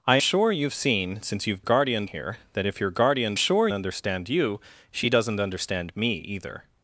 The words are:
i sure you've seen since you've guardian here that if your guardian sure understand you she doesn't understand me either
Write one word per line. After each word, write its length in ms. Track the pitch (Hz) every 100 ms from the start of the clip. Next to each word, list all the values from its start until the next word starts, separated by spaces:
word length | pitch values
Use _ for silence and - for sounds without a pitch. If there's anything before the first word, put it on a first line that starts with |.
| -
i 100 | 131
sure 320 | - 185 220
you've 220 | 185 143
seen 480 | - 143 107 90 104
since 260 | - 104 -
you've 160 | 98
guardian 460 | - 120 139 113
here 340 | 101 82 71 110 -
that 120 | - 98
if 140 | -
your 100 | 98
guardian 460 | 90 123 135 110 104
sure 320 | - 190 226
understand 560 | 101 95 - 101 92 90
you 320 | 160 131 101 - - _
she 160 | - 120
doesn't 320 | 117 113 104
understand 520 | 98 92 - 92 87 -
me 200 | 117 90
either 460 | 78 98 - - - _